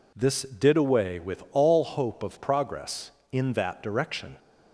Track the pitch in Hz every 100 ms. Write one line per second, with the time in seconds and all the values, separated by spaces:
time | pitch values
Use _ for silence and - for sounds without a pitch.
0 | _ 101 131 135 135 104 135 156 139 123
1 | 92 90 87 90 - 139 151 165 143 -
2 | 123 - 101 - - 139 135 76 71 -
3 | - _ _ 131 131 110 90 - 110 107
4 | 160 - - 131 _ _ _